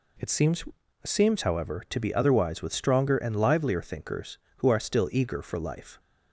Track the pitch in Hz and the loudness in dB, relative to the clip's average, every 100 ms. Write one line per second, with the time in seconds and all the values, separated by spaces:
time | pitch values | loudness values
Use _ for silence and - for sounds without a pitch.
0 | _ - 110 - 151 170 - - _ _ | _ -14 -8 0 2 0 -6 -16 _ _
1 | - - 214 214 - 85 82 78 - 123 | -6 2 2 4 0 0 -2 -6 -4 -4
2 | 110 101 139 123 85 82 82 - - 131 | -2 2 4 4 2 -2 -6 -4 2 2
3 | 139 139 117 107 107 160 147 87 - 80 | 2 0 0 0 2 2 0 -2 -4 -10
4 | - - - - _ _ 127 110 - - | -6 -8 -8 -18 _ _ 2 2 2 0
5 | 92 131 123 73 - 90 80 60 - - | 0 0 -2 -4 -6 -6 -6 -10 -16 -20
6 | _ _ _ | _ _ _